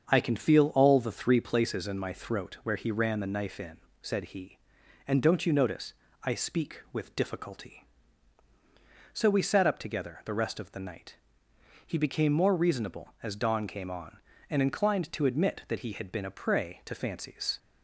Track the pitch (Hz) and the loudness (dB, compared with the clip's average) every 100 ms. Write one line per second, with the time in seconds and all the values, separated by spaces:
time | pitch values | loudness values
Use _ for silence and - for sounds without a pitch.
0 | - 135 - 110 - 151 147 135 139 139 | 4 2 2 -2 6 6 6 6 8 6
1 | 113 - - 123 - 117 113 98 95 98 | 2 -2 4 4 4 0 0 -2 -4 -4
2 | 95 87 - 110 90 - 113 104 117 107 | -6 -8 -4 -4 -4 -8 -4 -2 -2 0
3 | 113 107 98 101 101 - 87 85 _ _ | 0 0 -2 -4 -6 -8 -12 -12 _ _
4 | - 110 - 98 92 - _ _ _ - | -6 -6 -4 -12 -14 -18 _ _ _ -16
5 | - 139 151 180 170 143 120 - - _ | 0 4 4 4 2 2 2 0 -10 _
6 | _ _ - 117 - 170 147 - - 117 | _ _ -4 -4 -4 -4 -4 -10 -8 -8
7 | - - - - - 98 - - _ _ | -6 -4 -4 -4 -10 -14 -18 -20 _ _
8 | _ _ _ _ _ _ _ _ _ - | _ _ _ _ _ _ _ _ _ -20
9 | - - 220 202 190 202 175 - 104 104 | -16 0 2 4 4 4 4 0 -6 -6
10 | 87 82 - 107 110 - 92 - 95 85 | -6 -10 -6 -2 -2 -4 -10 -10 -10 -12
11 | - - _ _ _ _ _ - _ 156 | -20 -20 _ _ _ _ _ -20 _ -2
12 | 143 - 151 147 190 180 175 131 104 85 | -2 2 2 4 2 4 2 0 -4 -8
13 | - _ 113 101 117 110 104 101 92 90 | -14 _ -10 -2 0 0 -4 -8 -8 -8
14 | 80 - _ - - 143 135 - 208 202 | -10 -20 _ -20 -2 2 2 2 0 0
15 | 170 - 139 127 185 - - 107 117 98 | -2 0 0 2 0 -2 -6 -6 -6 -8
16 | 92 107 95 - - 180 87 - - 98 | -8 -6 -8 -8 -2 -2 -2 -12 -14 -8
17 | 117 87 - - - - _ _ | -6 -6 -12 -8 -8 -8 _ _